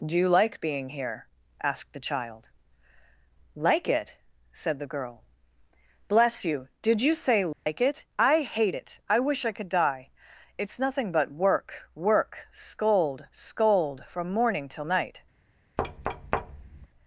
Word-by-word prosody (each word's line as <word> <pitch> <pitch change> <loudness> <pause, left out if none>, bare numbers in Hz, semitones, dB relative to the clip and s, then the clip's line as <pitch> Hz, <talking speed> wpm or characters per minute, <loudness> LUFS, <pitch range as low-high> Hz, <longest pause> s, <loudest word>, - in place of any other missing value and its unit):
'Do 155 +3 -1
you 180 +1 +4
like 195 +5 +4
being 140 -4 -3
here?' 135 -3 -6 0.3
asked - - -2
the 140 - -10
child. 120 -4 -5 1.0
'Like - - +2
it?' - - -1 0.3
said 150 - -2
the 145 -2 -8
girl. 125 -5 -7 0.8
'Bless 235 +3 +5
you! 145 -7 -2
did 225 0 +3
you 305 +4 +5
say 235 - +3
like 155 +2 -5
it? 275 +4 +2
I 310 +3 +5
hate 220 -7 0
it; - - -9
I 235 - +4
wish 275 -1 +1
I 230 - 0
could 205 -2 -9
die. 140 -8 +1 0.5
It's 205 +5 -3
nothing 265 -8 -1
but 155 -3 +2
work, 190 +7 0
work, 205 +8 +1
scold, 185 -11 +1
scold, 185 -12 +1
from 175 +1 -6
morning 220 -10 +1
till 140 +3 -7
night.' 180 +1 -1
180 Hz, 135 wpm, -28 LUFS, 145-225 Hz, 1.0 s, Bless